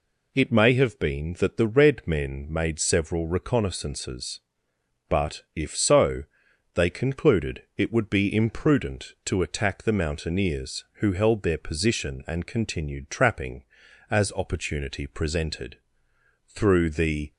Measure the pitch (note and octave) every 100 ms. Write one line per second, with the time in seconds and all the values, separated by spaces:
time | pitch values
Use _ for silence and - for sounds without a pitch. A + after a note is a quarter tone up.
0 | _ _ _ C3+ C3+ A2+ A2+ B2+ C3 -
1 | D#2+ C#2+ D#2 F2 F#2 - A2+ C3 D3+ B2
2 | - D#2 C#2 C2+ D2 E2 E2 D#2 - F2
3 | D#2 E2+ E2 F2+ - B2 G2+ - C#2+ C#2
4 | - B1 - - _ _ _ _ _ _
5 | _ D#2 D2+ - _ - D2+ - - D3
6 | E2 B1+ C2+ _ _ _ _ - F2 -
7 | C3 C3+ D#3 G2 C#2 B1+ _ - G2+ A2+
8 | G#2 G2+ G2+ G#2+ A2 - D#3 C#3+ C#2 C2
9 | - _ - G2 E2 - G2+ - - G#2+
10 | D#2+ E2 E2+ F2+ F#2+ C#2 C2 - - _
11 | G#2 F#2 A2 A2+ F2+ D#2 - D#2 G#2+ -
12 | C#2+ C2 - E2+ - A#2 G#2+ - D2+ C#2
13 | C#2+ - B2+ - C2 B1 _ _ - -
14 | _ G#2+ G2 - - E2+ - D2 C#2 -
15 | C#2+ - D#2 E2 D#2+ - A#1 - _ _
16 | _ _ _ _ _ - G#2+ F2+ E2 D2+
17 | D#2+ D2+ D2